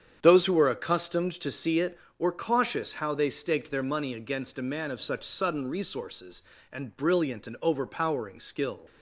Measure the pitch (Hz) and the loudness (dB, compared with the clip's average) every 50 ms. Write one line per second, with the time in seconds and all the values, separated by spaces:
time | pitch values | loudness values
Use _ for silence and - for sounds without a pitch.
0 | _ - - - - 165 180 185 175 190 185 160 147 131 120 117 - - 170 170 | _ -20 -20 6 8 10 10 10 8 6 6 6 6 4 4 0 0 0 2 2
1 | - - - 170 175 185 170 - - 143 - - - 170 160 165 175 180 180 - | 2 0 0 0 0 0 -4 -4 -4 -2 -2 0 0 2 2 2 0 -2 -4 -10
2 | - - _ _ - 180 175 - - - 233 247 240 - - 135 104 - - - | -20 -20 _ _ 0 0 0 -2 -2 0 2 2 2 2 0 -2 -4 -4 -6 -4
3 | 156 151 147 139 147 143 123 - - - 160 147 123 - 139 135 131 131 147 151 | -4 -2 0 0 0 0 0 -2 0 0 -2 -2 -2 -4 -4 -2 -2 -2 -2 -2
4 | 147 131 120 113 113 117 135 135 127 - - 139 127 127 143 156 160 147 131 113 | -4 -4 -6 -8 -6 -6 -6 -4 -4 -6 -6 -6 -4 -4 -4 -4 -4 -6 -6 -6
5 | - - 135 - - - - - 196 180 160 147 131 127 151 190 196 - - 135 | -4 -4 -4 -4 -4 -6 -2 0 0 0 0 -2 -4 -4 -4 -4 -4 -4 -6 -6
6 | 101 90 - - 92 90 87 - _ - - - - _ - 127 139 110 98 - | -8 -8 -10 -12 -12 -12 -14 -16 _ -18 -20 -20 -20 _ -12 -10 -10 -12 -8 -2
7 | 139 165 185 180 160 135 120 107 - 120 113 - - 170 156 135 131 - - - | 0 2 2 2 2 0 -4 -8 -10 -12 -10 -2 0 0 0 0 -4 -6 -4 -2
8 | 165 160 151 131 110 98 92 85 - - - - 139 127 101 85 - - - - | 0 0 0 -2 -4 -8 -10 -10 -10 -8 -4 -2 -2 -2 -4 -8 -16 -20 -20 -20